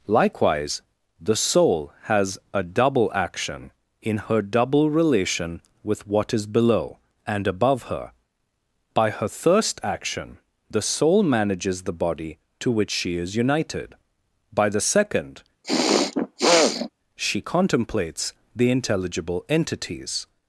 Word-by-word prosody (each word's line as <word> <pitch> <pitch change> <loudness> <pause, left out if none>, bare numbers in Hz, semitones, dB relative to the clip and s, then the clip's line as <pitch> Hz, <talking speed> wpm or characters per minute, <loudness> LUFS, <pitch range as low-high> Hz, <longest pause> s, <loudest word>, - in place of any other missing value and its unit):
Likewise, 75 0 +2 0.4
the 95 +7 0
soul 110 - +3
has 100 -3 +1 0.2
a 100 - 0
double 85 0 +2
action - - -4 0.3
in 110 -1 -2
her 110 +1 0
double 125 +9 +2
relation 95 - +1 0.2
with 105 0 -4
what 105 +3 0
is 105 -3 -1
below 115 +2 +2 0.3
and 105 -1 -3
above 115 +7 +1
her. - - -8 0.8
By - - +3
her - - -4
thirst - - +2
action, - - -5 0.3
the 110 - -1
soul 165 - +4
manages 100 - 0
the 100 - -5
body 80 -2 -4 0.2
to 125 - 0
which 105 -5 0
she 90 -1 -1
is 85 +4 -6
united; 140 +6 -1 0.6
by 105 0 +3
the 105 +1 -1
second, 95 - +1 1.7
she - - -1
contemplates 150 - -1 0.2
the 120 +2 +3
intelligible 90 -8 -2
entities. 155 +1 -2
105 Hz, 115 wpm, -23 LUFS, 90-125 Hz, 1.7 s, soul